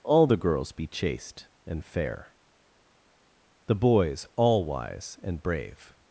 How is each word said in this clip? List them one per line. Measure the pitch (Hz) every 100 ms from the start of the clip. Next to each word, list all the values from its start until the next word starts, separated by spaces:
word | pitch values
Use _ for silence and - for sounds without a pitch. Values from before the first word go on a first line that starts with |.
all | - 156 151
the | 104
girls | 90 73 69
be | - 80
chaste | - 87 60 - - - _ -
and | 80
fair, | - 90 71 50 - _ _ _ _ _ _ _ _ _ _ _ _ _ -
The |
boys | 104 123 113 82 67 - -
all | 120 110
wise | 78 67 55 50 - -
and | 101 82
brave. | 90 80 50 - - _ _